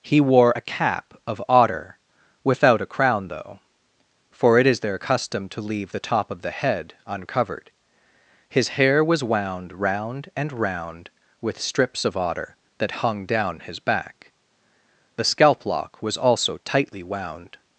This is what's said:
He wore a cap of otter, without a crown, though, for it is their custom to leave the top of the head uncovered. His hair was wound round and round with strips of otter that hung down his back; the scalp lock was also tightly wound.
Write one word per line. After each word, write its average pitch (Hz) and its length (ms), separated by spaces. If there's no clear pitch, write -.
He 147 180
wore 127 360
a 120 60
cap - 520
of 110 220
otter, 107 480
without 127 380
a 98 60
crown, 113 420
though, 80 320
for 117 260
it 127 80
is 127 140
their 98 180
custom 98 540
to - 120
leave 104 340
the 104 100
top 107 280
of 87 100
the 87 100
head 92 440
uncovered. 98 640
His 123 200
hair 143 360
was 160 180
wound 95 500
round 104 600
and 147 180
round 90 580
with 110 200
strips - 440
of 98 120
otter 85 400
that - 240
hung 104 220
down 95 360
his 85 180
back; - 520
the 113 100
scalp - 400
lock - 380
was 107 140
also 113 420
tightly 107 460
wound. 87 520